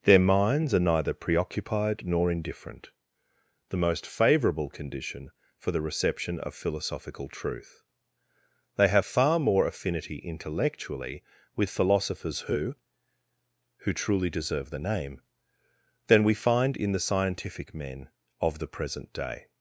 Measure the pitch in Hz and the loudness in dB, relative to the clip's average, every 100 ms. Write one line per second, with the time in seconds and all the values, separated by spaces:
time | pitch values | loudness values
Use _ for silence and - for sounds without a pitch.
0 | - 95 92 98 104 147 156 98 87 82 | 8 8 8 4 4 0 2 2 4 2
1 | 76 73 - 82 92 - - 107 107 107 | 0 -4 0 0 0 -6 -4 -2 -2 -4
2 | 90 85 87 85 80 - - 58 - _ | -2 0 2 0 -4 -10 -14 -16 -20 _
3 | _ _ _ _ _ _ _ 92 87 82 | _ _ _ _ _ _ _ 0 2 0
4 | - - 113 151 113 78 71 - 73 67 | -6 2 4 4 2 0 -6 -6 -8 -8
5 | - 71 67 _ _ _ - 85 78 - | -8 -12 -14 _ _ _ -4 -2 -2 0
6 | 87 - - 85 - - 87 76 - 73 | -2 -2 -6 -6 -8 -6 -6 -4 -6 -8
7 | - 71 69 - 76 60 - _ _ _ | -10 -10 -12 -6 -6 -6 -12 _ _ _
8 | _ _ _ _ _ _ _ - 98 101 | _ _ _ _ _ _ _ 2 6 4
9 | - - 139 170 131 98 78 - 95 85 | 2 2 2 2 2 2 2 -2 -4 -4
10 | - 78 - 80 78 80 143 - - 69 | -6 -10 -8 -8 -6 -2 -4 -4 -10 -8
11 | 64 73 _ _ _ - 101 - 92 98 | -8 -10 _ _ _ -4 -2 0 2 2
12 | - 90 82 73 - 78 92 143 _ _ | 0 -6 -6 -6 -4 -2 -2 -8 _ _
13 | _ _ _ _ _ _ _ _ - 90 | _ _ _ _ _ _ _ _ -6 -4
14 | - 101 90 82 73 76 69 71 87 104 | 0 2 2 -2 -4 -4 -4 -6 -2 -2
15 | 69 67 _ _ _ _ _ _ _ _ | -4 -10 _ _ _ _ _ _ _ _
16 | - 107 107 107 120 120 131 131 101 95 | 6 6 6 4 2 2 0 -2 -2 -2
17 | - 95 95 90 98 - 85 80 69 67 | 0 0 0 -2 -8 -10 -10 -8 -8 -10
18 | 67 _ _ _ 82 78 78 - 73 71 | -14 _ _ _ -2 0 -10 -6 -6 -6
19 | - - 67 57 - _ | -10 -8 -8 -8 -14 _